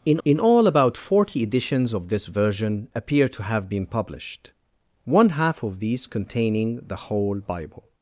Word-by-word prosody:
In 155 0 +3
in 145 0 +3
all 230 -1 +6
about 140 -9 +4
forty 200 - +1
editions 125 +1 0
of 90 -3 -5
this 105 -1 -2
version 105 +2 -2
appear 145 -2 +2
to 125 -5 -11
have 105 -2 -3
been 100 -1 -4
published, - - -8 0.5
one 210 - +6
half 160 -1 -1
of 100 -5 -6
these 120 +5 -2
containing 110 +2 -2
the 100 - -11
whole 100 -1 -2
Bible. 90 -6 -10
115 Hz, 165 wpm, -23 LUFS, 105-145 Hz, 0.5 s, all